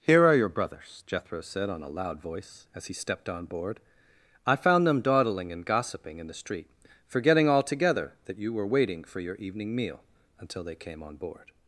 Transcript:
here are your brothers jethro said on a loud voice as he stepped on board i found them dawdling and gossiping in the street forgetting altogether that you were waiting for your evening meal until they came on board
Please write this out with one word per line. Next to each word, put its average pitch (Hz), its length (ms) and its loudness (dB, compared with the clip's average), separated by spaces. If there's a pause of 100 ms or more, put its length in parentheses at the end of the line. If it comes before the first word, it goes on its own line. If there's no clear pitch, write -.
here 170 220 8
are 160 100 8
your 113 140 4
brothers - 560 -6
jethro 87 360 -6
said 98 280 -6
on 82 140 -6
a 73 40 -10
loud 80 320 -6
voice 85 540 -12
as - 140 -14
he 98 60 -10
stepped - 360 -6
on 87 160 -8
board 87 340 -8 (680)
i 127 80 4
found 175 320 4
them 143 140 4
dawdling 110 500 2
and 85 120 -10
gossiping 107 540 -4
in 82 80 -12
the 80 80 -12
street - 340 -10 (380)
forgetting 151 420 4
altogether 139 680 0 (100)
that 98 140 -10
you 107 120 -4
were 107 140 -2
waiting 107 380 0
for - 160 -12
your 90 160 -6
evening 104 400 -8
meal 107 280 -6 (360)
until 92 240 -10
they 82 140 -8
came 80 260 -12
on 76 140 -14
board 80 340 -12 (160)